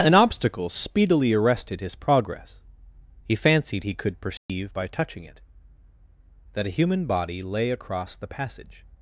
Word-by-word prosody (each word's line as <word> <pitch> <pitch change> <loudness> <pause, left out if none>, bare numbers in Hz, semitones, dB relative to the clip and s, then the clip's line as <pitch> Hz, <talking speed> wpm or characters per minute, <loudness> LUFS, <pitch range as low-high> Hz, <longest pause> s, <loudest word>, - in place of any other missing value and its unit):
An 155 +3 +7
obstacle 125 - +5
speedily 175 - +3
arrested 115 +3 +2
his - - -7
progress. - - 0 0.6
He 110 - +1
fancied 145 -5 +3
he 100 -1 -4
could 90 -4 -5
perceive 95 0 -7
by 95 -1 -4
touching 110 - -5
it, 75 -1 -21 1.1
that 105 -1 -2
a 95 - -7
human 175 0 +2
body 90 +1 -2
lay 110 +6 -2
across 95 -6 -6
the 105 +2 -12
passage. 135 -4 -10
105 Hz, 145 wpm, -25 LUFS, 95-150 Hz, 1.1 s, An